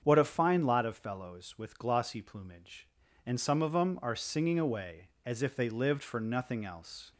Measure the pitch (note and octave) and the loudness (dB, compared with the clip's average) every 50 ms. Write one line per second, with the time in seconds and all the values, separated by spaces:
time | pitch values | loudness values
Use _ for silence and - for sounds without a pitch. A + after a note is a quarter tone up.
0 | - D3 D3 D3+ D3 - - - E3 F3 F3+ F3 D#3 B2+ A#2+ B2 A#2 A2+ A2 - | 8 8 8 8 6 4 2 2 4 4 4 4 4 4 4 2 2 0 -6 -6
1 | - G#2+ G2 F#2+ F#2 F2+ F2+ F2 F2+ - - - A2 G2+ - - A2+ A#2+ A#2+ A#2+ | -8 -8 -8 -8 -10 -12 -14 -14 -16 -16 -12 -12 -12 -12 -10 -6 -2 2 2 2
2 | B2 - - A2+ G#2 - - G#2 F#2+ F#2 F2 E2+ F2 - - - - _ _ _ | 0 0 -8 -10 -12 -10 -14 -14 -14 -14 -16 -18 -20 -20 -20 -20 -20 _ _ _
3 | _ _ _ _ _ A#2+ B2 A#2+ - - C#3+ - D#3 D#3 D#3 F3 F3+ F#3 F3+ - | _ _ _ _ _ -4 -2 0 2 2 2 2 2 2 2 2 2 2 0 -2
4 | - A#2+ A2+ - - - - D#3 D#3+ E3 E3+ E3 D#3+ C#3 A2+ G#2 F#2+ F2 E2 E2+ | -4 -4 -4 -4 -6 -4 -2 0 0 2 2 2 2 0 -2 -2 -4 -8 -12 -14
5 | F#2 - _ _ _ B2 A#2+ A2+ C#3 B2+ - - B2 A#2 A2 A#2 B2+ C#3 D3 C#3+ | -18 -20 _ _ _ -6 -4 -2 -2 -4 0 -2 -2 -2 0 0 2 2 2 0
6 | - - - A#2 A2 A2 A#2+ B2+ B2 - B2 A2+ G#2 F#2+ F2 E2+ E2 - - - | -2 -6 -4 -4 -2 0 -2 -2 -2 -2 -4 -4 -4 -8 -10 -12 -14 -16 -18 -18
7 | - - _ | -18 -18 _